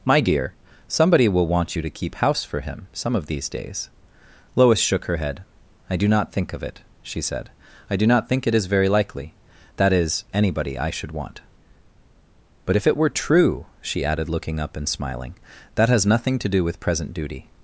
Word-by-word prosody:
"My - - +6
dear, - - 0 0.3
somebody 160 -8 +5
will 90 -3 +2
want 85 +1 0
you 80 - -2
to 80 - -5
keep - - -7
house - - +1
for 75 - -6
him, 95 +7 -10
some 120 0 -2
of 90 -8 -2
these 75 -2 -4
days." - - -7 0.7
Lois 120 -4 +7
shook 95 -2 +2
her 85 -2 -1
head. 75 -3 -5 0.5
"I - - 0
do 105 - +2
not 105 -1 +2
think 95 -2 -3
of - - -7
it," - - -9 0.2
she - - -7
said. - - -4 0.4
"I 100 - +1
do 105 +3 +2
not 120 0 +4
think 130 -1 -1
it 115 - +2
is 110 -4 +3
very 95 0 +3
likely; 95 -8 -1 0.4
that 95 0 +4
is, 85 -4 +2
anybody 80 -10 0
I 80 +5 -2
should - - -7
want. - - -9 1.2
But 95 +2 +2
if 105 - 0
it - - +5
were 155 0 +3
true," 170 +4 +3 0.2
she - - -3
added, 80 +2 -1
looking 80 -1 -4
up 75 -1 -6
and 75 - -6
smiling, 65 -2 -5 0.4
"that 115 +2 +4
has 110 -5 +5
nothing 120 +5 +2
to 105 - -3
do 95 -2 +2
with 85 +4 -4
present 85 -4 -2
duty." 80 -4 -8
95 Hz, 205 wpm, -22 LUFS, 80-110 Hz, 1.2 s, Lois